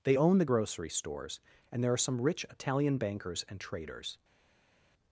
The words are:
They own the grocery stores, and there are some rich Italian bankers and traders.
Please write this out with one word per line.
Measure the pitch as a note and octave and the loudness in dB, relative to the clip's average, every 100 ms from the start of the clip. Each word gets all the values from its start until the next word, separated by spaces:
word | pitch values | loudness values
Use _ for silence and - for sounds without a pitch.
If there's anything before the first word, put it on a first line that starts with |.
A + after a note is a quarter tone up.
They | - C3+ | 4 6
own | D#3+ F#3+ | 6 6
the | |
grocery | D3+ A#2 G#2 - D#2+ | 6 2 2 -6 -6
stores, | - - C#2+ C#2+ - _ _ _ | -6 -6 -8 -8 -12 _ _ _
and | B2 | -2
there | B2 | 0
are | B2 | 2
some | - B2+ | 0 0
rich | C3+ - | 0 -2
Italian | - - - C3+ D3 C3+ | -10 -8 -2 0 2 0
bankers | G#2 G2+ F2+ E2+ - | -2 -4 -6 -8 -10
and | F#2+ | -14
traders. | - F#2 D#2 A#1+ - - _ _ _ _ _ _ _ _ _ | -8 -8 -8 -10 -12 -14 _ _ _ _ _ _ _ _ _